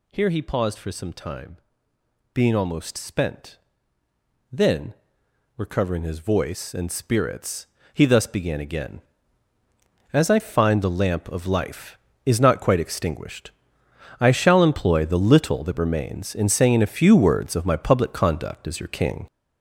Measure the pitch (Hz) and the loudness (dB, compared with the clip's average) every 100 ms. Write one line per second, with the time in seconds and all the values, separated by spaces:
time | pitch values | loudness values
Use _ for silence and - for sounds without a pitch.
0 | _ - 202 165 147 127 110 - 101 - | _ -2 0 -2 -4 -2 -2 -4 -10 -8
1 | 90 - 87 67 65 87 _ _ _ _ | -10 -10 -12 -12 -14 -20 _ _ _ _
2 | _ _ _ - 120 110 92 80 - - | _ _ _ 0 2 2 0 -4 -8 -14
3 | - - 120 - - _ _ _ _ _ | -8 -4 -4 -6 -20 _ _ _ _ _
4 | _ _ _ _ _ 131 202 80 73 - | _ _ _ _ _ 0 2 2 -6 -16
5 | _ _ _ _ _ - 101 - 92 87 | _ _ _ _ _ -10 -4 -2 -2 -2
6 | 80 80 92 104 71 92 - - 87 - | -4 -6 0 0 0 -8 -10 -8 -6 -8
7 | - 113 67 - - - - _ _ - | -2 -2 -2 -8 -12 -12 -16 _ _ 0
8 | 143 120 - 101 87 73 73 80 64 50 | 4 4 2 -6 -4 -6 -6 -8 -8 -14
9 | _ _ _ _ _ _ _ _ _ _ | _ _ _ _ _ _ _ _ _ _
10 | _ 139 165 214 - - 110 107 98 87 | _ -2 2 0 2 2 4 2 0 0
11 | 95 85 - 87 90 92 - - - - | 0 -2 -6 -10 -2 -2 -2 -12 -20 -20
12 | _ _ - 117 131 - - 90 78 - | _ _ -2 4 4 4 0 0 0 -4
13 | 90 69 - - - _ _ _ _ _ | -6 -6 -12 -16 -20 _ _ _ _ _
14 | - - 123 131 - 185 165 147 92 80 | -20 0 2 4 4 6 4 2 0 2
15 | 80 87 101 156 - 64 80 85 82 80 | 0 0 6 6 4 -4 -4 -4 -2 -2
16 | 60 71 90 - 104 - 123 117 104 - | -6 -10 -10 -4 -2 2 4 4 2 4
17 | 175 214 92 53 - 85 90 78 - 127 | 6 8 6 2 -2 -4 -2 -4 0 0
18 | - - 90 80 - - 80 80 - - | 0 0 -2 -2 -8 -10 -12 -10 -12 -4
19 | 78 50 - _ _ _ | -4 -4 -14 _ _ _